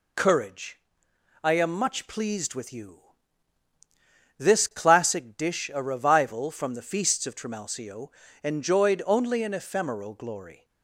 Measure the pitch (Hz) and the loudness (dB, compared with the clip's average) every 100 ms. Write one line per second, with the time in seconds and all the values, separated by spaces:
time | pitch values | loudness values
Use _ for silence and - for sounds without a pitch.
0 | _ - 196 160 101 95 - - _ _ | _ 0 4 4 0 -12 -16 -16 _ _
1 | _ _ _ _ 160 165 170 175 254 - | _ _ _ _ 0 2 0 0 -4 -4
2 | - - 214 208 147 131 - 123 101 - | -8 -6 -4 -4 -6 -8 -10 -12 -14 -20
3 | _ _ _ _ _ _ _ _ _ _ | _ _ _ _ _ _ _ _ _ _
4 | _ _ _ _ 139 220 - - 165 170 | _ _ _ _ 4 4 2 2 6 8
5 | 165 180 120 104 160 170 - 143 131 127 | 6 -2 -6 -6 -4 -4 -6 -6 -4 0
6 | 143 156 131 113 147 - 135 120 - 196 | 6 6 4 -4 -8 -6 -6 -6 -6 -2
7 | 190 - 131 - 120 110 104 - 107 104 | 0 -2 -6 -10 -10 -10 -10 -10 -10 -12
8 | 139 _ - _ 147 151 143 190 202 190 | -14 _ -20 _ -4 -4 2 4 4 2
9 | - 220 240 240 220 196 - 190 165 107 | 2 2 2 -2 -2 -6 -4 -4 -2 -6
10 | 101 107 - 104 87 - _ _ | -8 -10 -10 -10 -12 -20 _ _